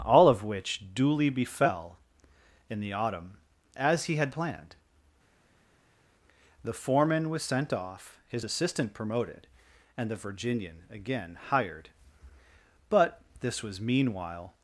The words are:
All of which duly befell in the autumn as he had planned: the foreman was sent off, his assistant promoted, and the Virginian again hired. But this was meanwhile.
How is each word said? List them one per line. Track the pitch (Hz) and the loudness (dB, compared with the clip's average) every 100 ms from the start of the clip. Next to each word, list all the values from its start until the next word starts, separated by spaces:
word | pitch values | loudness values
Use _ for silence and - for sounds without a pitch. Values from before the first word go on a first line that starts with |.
All | 113 131 175 | 8 10 10
of | 110 | 8
which | 107 101 - - 98 | -2 -6 -6 -8 -8
duly | 98 139 147 147 | 0 2 4 2
befell | 127 120 - 139 90 82 92 _ _ _ _ _ _ _ | 0 -4 2 2 2 -10 -18 _ _ _ _ _ _ _
in | 107 | -6
the | 104 | -4
autumn | 101 113 92 87 98 _ _ _ | -2 -2 -4 -12 -20 _ _ _
as | - 139 165 | -2 0 0
he | - | 0
had | 151 139 | -2 -2
planned: | 143 165 95 80 - _ _ _ _ _ _ _ _ _ _ _ _ _ _ _ _ _ _ | -2 -6 -8 -16 -20 _ _ _ _ _ _ _ _ _ _ _ _ _ _ _ _ _ _
the | 113 | -10
foreman | 110 - 131 156 160 156 | -6 0 4 4 2 -2
was | 160 | -6
sent | - 131 147 | -2 -2 -2
off, | 110 92 95 - - _ | -4 -6 -12 -18 -20 _
his | 117 | -8
assistant | 110 - 165 - 113 | -6 -4 -2 -2 -4
promoted, | - 110 117 95 - - _ _ - _ - | -6 -4 -2 -4 -8 -20 _ _ -20 _ -8
and | 113 | -6
the | |
Virginian | 110 101 98 120 120 90 82 - | -6 -8 -6 -2 -2 -4 -14 -18
again | 110 98 131 85 85 - | -14 -6 -6 -6 -14 0
hired. | 139 101 76 - _ - _ - - _ - _ _ _ | 0 0 -8 -18 _ -20 _ -20 -20 _ -20 _ _ _
But | 208 170 - _ - | 4 4 2 _ -8
this | 123 - | -6 -6
was | 110 95 | -8 -6
meanwhile. | 113 131 131 98 85 85 90 _ | 0 2 2 -2 -8 -10 -14 _